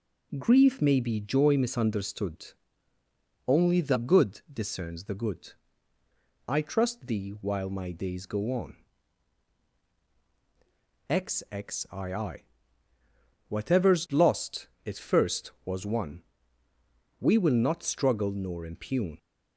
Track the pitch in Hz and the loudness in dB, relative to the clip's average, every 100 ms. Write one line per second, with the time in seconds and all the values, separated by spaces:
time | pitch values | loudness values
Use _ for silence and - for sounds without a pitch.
0 | _ _ _ 139 170 262 269 - 147 135 | _ _ _ -4 4 6 6 4 2 4
1 | 120 110 101 135 147 143 127 - 110 104 | 2 -4 0 2 4 4 0 0 0 0
2 | 95 - 95 78 - _ _ _ _ _ | -4 -6 -6 -6 -20 _ _ _ _ _
3 | _ _ _ _ - 151 175 180 135 123 | _ _ _ _ 0 2 4 2 2 0
4 | 123 180 113 - _ 139 107 - 85 85 | 4 4 4 -2 _ -8 -6 -6 -8 -8
5 | 98 101 113 87 - - _ _ _ _ | -8 -4 -4 -6 -12 -20 _ _ _ _
6 | _ _ _ _ - 147 156 - 240 - | _ _ _ _ -4 -4 0 0 0 -2
7 | 120 107 98 104 98 101 95 98 92 87 | -6 -6 -4 -6 -4 -2 -2 -4 -6 -6
8 | 95 90 92 104 110 127 87 - _ _ | -6 -6 -4 -4 -2 -4 -8 -14 _ _
9 | _ _ _ _ _ _ _ _ _ _ | _ _ _ _ _ _ _ _ _ _
10 | _ _ _ _ _ _ _ _ _ _ | _ _ _ _ _ _ _ _ _ _
11 | - 170 185 - - 101 - - - 95 | -4 -4 -2 -10 -8 -10 -10 -12 -10 -8
12 | 92 95 104 76 _ _ _ _ _ _ | -6 -4 -6 -8 _ _ _ _ _ _
13 | _ _ _ _ _ 107 - 180 190 175 | _ _ _ _ _ -6 2 4 4 2
14 | - 139 165 104 - - - _ - - | 0 4 4 2 -8 -12 -16 _ -10 -10
15 | - 175 90 - - _ - 92 101 113 | 0 2 2 -4 -10 _ -8 -6 -4 -4
16 | 80 85 _ _ _ _ _ _ _ _ | -6 -12 _ _ _ _ _ _ _ _
17 | _ _ 131 220 170 120 123 170 - - | _ _ 2 4 4 4 2 -2 -6 0
18 | 135 107 101 98 95 87 82 85 - 131 | 0 2 -2 -2 -4 -6 -8 -10 -4 -2
19 | 92 76 _ _ _ | -2 -8 _ _ _